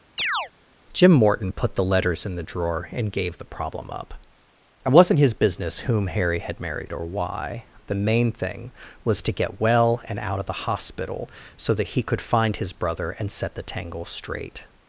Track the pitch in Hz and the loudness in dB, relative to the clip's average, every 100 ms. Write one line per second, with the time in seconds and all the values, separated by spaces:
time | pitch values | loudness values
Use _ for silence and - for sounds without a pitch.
0 | _ - 1077 - 302 _ _ _ - - | _ -8 -4 -4 -8 _ _ _ -12 6
1 | 185 151 107 - 95 - 120 - 95 95 | 8 8 6 4 -2 -2 -2 0 2 2
2 | 90 82 104 87 80 90 85 82 82 151 | 2 -2 -6 -8 -8 -4 -2 -2 -6 -4
3 | 110 98 90 - - - 78 - - - | -4 -2 -4 -6 -14 -8 -8 -8 -10 -10
4 | - - - _ _ _ _ _ 131 139 | -10 -14 -16 _ _ _ _ _ 6 8
5 | 180 165 139 - 110 85 85 - - 113 | 8 6 4 4 2 2 -4 -2 0 0
6 | 95 107 90 85 - - 85 73 - - | 0 0 0 -2 -6 -8 -8 -8 -8 -8
7 | 82 95 87 80 76 117 - - - 101 | -6 -4 -6 -6 -8 -10 -12 -20 -6 -2
8 | 104 113 120 - 92 98 113 - - - | 2 2 2 0 -6 -6 -14 -16 -20 -6
9 | 120 104 - - 90 95 110 120 117 120 | 0 2 0 -2 -4 0 2 4 4 2
10 | - 107 101 98 98 - - 104 - - | -2 -6 -4 -4 -4 -6 -4 -2 -2 -4
11 | - 95 - - - - - 104 95 - | -6 -6 -8 -14 -20 -6 -2 0 0 -2
12 | - 113 - 117 113 101 92 - 87 85 | -2 -4 0 2 2 0 -6 -4 -4 -2
13 | 82 - 104 - 92 - - 98 87 85 | -6 -4 -2 0 -2 -6 -8 -8 -8 -10
14 | 85 - - 87 87 - - _ | -6 -8 -6 -8 -8 -14 -18 _